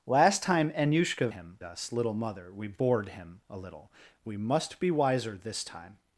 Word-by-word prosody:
"Last 195 Hz, +9 st, +6 dB
time 165 Hz, -6 st, +2 dB
Enyushka 150 Hz, -3 st, +2 dB
him 90 Hz, -4 st, -15 dB
us, 85 Hz, +4 st, -9 dB
little 120 Hz, -2 st, -1 dB
mother, 105 Hz, -5 st, -7 dB
we 105 Hz, +2 st, -10 dB
bored 110 Hz, -1 st, 0 dB
him 90 Hz, +1 st, -17 dB
a 105 Hz, -, -14 dB
little; 95 Hz, -2 st, -15 dB, 0.3 s
we 110 Hz, -2 st, -9 dB
must 125 Hz, +10 st, -2 dB
be 180 Hz, -, +2 dB
wiser 130 Hz, -, +1 dB
this 110 Hz, +1 st, -5 dB
time." 85 Hz, +4 st, -14 dB
110 Hz, 175 wpm, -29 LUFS, 95-145 Hz, 0.3 s, Last